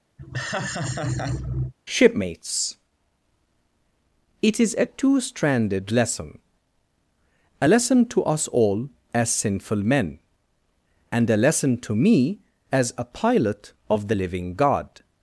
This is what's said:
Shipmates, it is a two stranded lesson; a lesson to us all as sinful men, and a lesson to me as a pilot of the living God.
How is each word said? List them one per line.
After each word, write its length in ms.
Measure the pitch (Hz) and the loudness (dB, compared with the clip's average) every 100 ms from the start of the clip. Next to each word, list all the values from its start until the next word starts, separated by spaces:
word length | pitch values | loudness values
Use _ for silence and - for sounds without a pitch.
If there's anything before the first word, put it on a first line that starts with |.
| _ - - - - 202 190 180 - - 139 127 127 - - 127 127 _ - | _ -20 -12 -10 -6 -6 -6 -6 -6 -4 -4 -4 -4 -4 -4 -6 -6 _ -8
Shipmates, 840 | - 170 113 90 82 - - - - _ _ _ _ _ _ _ _ _ _ _ _ _ _ _ _ | 2 2 2 -6 -8 -10 -8 -8 -10 _ _ _ _ _ _ _ _ _ _ _ _ _ _ _ _
it 180 | 214 214 | 0 2
is 160 | 226 - | 0 0
a 60 | |
two 380 | - - 269 277 | -4 0 2 2
stranded 680 | - - 151 127 107 95 98 | 0 -2 0 2 0 -2 0
lesson; 500 | 117 113 - 78 - _ _ _ _ _ _ _ _ _ _ _ _ | 0 0 -4 -10 -18 _ _ _ _ _ _ _ _ _ _ _ _
a 60 | 143 | 4
lesson 400 | 233 240 254 240 | 4 4 4 4
to 180 | - | 2
us 240 | - 156 - | 0 -2 0
all 400 | 123 107 101 135 _ _ | 2 2 2 -6 _ _
as 160 | 120 117 | -2 0
sinful 540 | - 110 98 - 104 | -2 -2 -4 -4 -2
men, 340 | 101 139 87 69 _ _ _ _ _ _ _ _ _ | 2 0 0 -8 _ _ _ _ _ _ _ _ _
and 180 | 120 117 | 0 2
a 60 | 107 | 4
lesson 440 | 127 160 143 117 | 2 2 0 -2
to 120 | - | -2
me 460 | 107 185 196 127 208 _ _ _ | 0 4 4 2 -4 _ _ _
as 200 | 135 120 - | -2 0 -4
a 60 | |
pilot 680 | 120 - 226 240 107 107 - _ _ | -12 -2 0 2 0 -2 -12 _ _
of 200 | 107 104 | -2 0
the 80 | |
living 400 | 104 92 90 90 | -2 -2 -4 -6
God. 480 | 87 143 101 71 - _ _ | 0 0 0 -4 -20 _ _